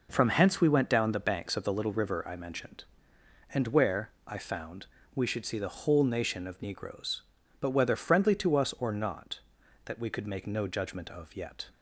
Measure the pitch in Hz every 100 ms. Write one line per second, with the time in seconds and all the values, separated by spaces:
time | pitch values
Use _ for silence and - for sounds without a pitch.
0 | - - 120 143 190 - 160 143 127 117
1 | 110 104 98 92 - - 98 98 107 101
2 | 98 87 - 87 85 82 - - - _
3 | _ _ _ _ - 135 113 147 117 95
4 | 107 _ - 104 - 90 80 92 - -
5 | _ - 123 120 - 110 98 - - 147
6 | 135 117 117 92 92 92 101 95 - -
7 | - - _ _ _ _ 139 135 123 110
8 | - 175 202 202 180 147 131 - 120 104
9 | 107 85 - - _ _ _ _ - 113
10 | 117 - 104 98 104 107 101 101 95 92
11 | 85 - 85 95 85 - - _